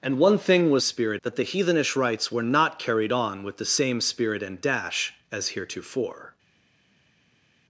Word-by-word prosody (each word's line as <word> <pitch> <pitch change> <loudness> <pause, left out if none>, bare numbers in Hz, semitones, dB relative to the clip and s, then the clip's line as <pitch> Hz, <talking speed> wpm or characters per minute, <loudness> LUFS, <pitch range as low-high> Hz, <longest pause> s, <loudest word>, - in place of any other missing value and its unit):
And 130 0 -1
one 195 +8 +6
thing 180 -4 +4
was 135 -2 +4
spirit, 110 -4 -1
that 120 - -6
the - - +1
heathenish 175 -8 +1
rites 120 -5 0
were 120 0 -2
not 155 +6 +3
carried 110 -3 -1
on 110 -6 -2
with 100 0 -11
the - - -6
same 130 -5 +2
spirit 110 -3 -1
and 95 -2 -10
dash - - -1 0.2
as - - -3
heretofore. - - -8
125 Hz, 165 wpm, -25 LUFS, 110-160 Hz, 0.2 s, one